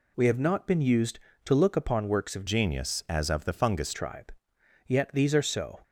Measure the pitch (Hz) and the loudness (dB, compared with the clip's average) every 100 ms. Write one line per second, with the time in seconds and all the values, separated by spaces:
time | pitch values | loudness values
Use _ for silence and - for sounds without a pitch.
0 | _ - 123 120 151 196 - 175 131 120 | _ 0 2 2 0 -2 0 2 4 2
1 | 113 - - _ - 139 190 - - 117 | 2 -6 -20 _ 2 4 4 0 -2 -2
2 | 104 101 - 101 95 110 101 67 64 - | 0 -2 -2 -10 -2 0 0 -2 -4 -8
3 | - 80 78 76 - - 120 87 71 - | -4 -2 0 -2 -2 0 0 0 -4 -6
4 | 65 - - - _ _ _ _ - 127 | -8 -10 -18 -20 _ _ _ _ -2 -2
5 | 135 139 143 151 - 104 69 - _ | 0 0 2 2 0 -6 -6 -12 _